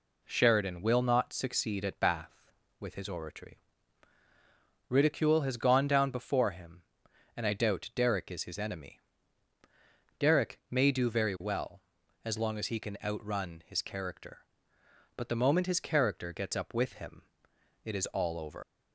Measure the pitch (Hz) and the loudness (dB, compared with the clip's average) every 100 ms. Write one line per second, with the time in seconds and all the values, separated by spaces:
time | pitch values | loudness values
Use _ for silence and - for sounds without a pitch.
0 | _ _ - - 120 107 95 87 104 123 | _ _ -10 4 6 6 2 -2 2 2
1 | 123 120 - - 127 - 113 101 98 - | 4 2 0 -6 -4 -2 -2 -2 -4 0
2 | 92 82 78 _ _ _ _ _ 95 - | 0 0 -8 _ _ _ _ _ -10 -8
3 | 98 87 78 - - - _ _ _ _ | -8 -6 -8 -10 -16 -18 _ _ _ _
4 | _ _ _ _ _ _ _ _ _ 127 | _ _ _ _ _ _ _ _ _ 4
5 | 147 - 151 156 135 120 131 131 139 139 | 4 2 2 4 2 0 4 4 6 2
6 | 139 123 - 135 110 90 85 87 _ _ | 2 -2 0 2 2 -2 -14 -18 _ _
7 | _ _ _ - 110 101 113 98 - - | _ _ _ -4 -2 2 2 2 -2 0
8 | 123 101 - 87 - 87 107 87 73 - | 2 2 -2 -8 -6 -6 -6 -6 -10 -18
9 | _ _ _ _ _ _ _ _ _ _ | _ _ _ _ _ _ _ _ _ _
10 | _ _ 143 156 117 - _ 123 139 123 | _ _ 2 4 0 -6 _ 2 2 4
11 | 123 110 107 95 101 95 - 95 _ _ | 0 2 0 -2 -2 -2 -4 -12 _ _
12 | _ _ 113 107 110 107 104 113 107 101 | _ _ -6 -2 -2 -2 -4 -4 -4 -6
13 | 107 107 101 101 92 82 - - - 98 | -4 -6 -4 -4 -4 -10 -8 -8 -6 -6
14 | 92 - - - _ _ _ _ _ _ | -6 -8 -16 -18 _ _ _ _ _ _
15 | _ - 120 117 127 165 185 175 - 156 | _ -10 -4 2 4 2 0 -4 0 2
16 | 117 - 87 85 98 101 90 117 127 - | 2 -2 -8 -6 -4 -4 -2 0 -2 -2
17 | 82 80 _ _ _ _ _ _ 113 101 | -12 -12 _ _ _ _ _ _ -6 -4
18 | - 101 87 82 78 55 - _ _ | -2 -2 -2 -2 -6 -10 -14 _ _